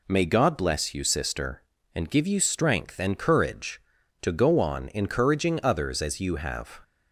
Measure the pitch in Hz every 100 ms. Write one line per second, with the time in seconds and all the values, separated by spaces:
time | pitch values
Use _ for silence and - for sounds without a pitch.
0 | - 98 87 107 156 147 90 76 - 71
1 | 67 - 65 - 67 - _ _ _ 85
2 | 82 143 165 202 - - 156 107 - -
3 | 95 98 - 156 76 - - - _ _
4 | _ _ - 82 127 165 80 67 65 107
5 | 101 - 127 151 170 165 135 98 69 64
6 | 78 - 95 76 78 60 - - - _
7 | _